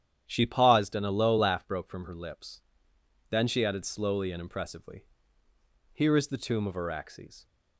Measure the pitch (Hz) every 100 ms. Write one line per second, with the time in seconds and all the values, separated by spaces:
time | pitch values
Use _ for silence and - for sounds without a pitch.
0 | _ _ _ - 117 - 127 113 101 107
1 | 101 101 113 113 101 90 - 92 - 92
2 | 90 85 85 76 - - _ _ _ _
3 | _ _ _ 110 117 123 107 98 - -
4 | 104 101 95 85 85 98 87 82 - -
5 | _ _ _ _ _ _ _ _ _ -
6 | 151 151 139 127 - 113 101 90 85 78
7 | - - - - _ _ _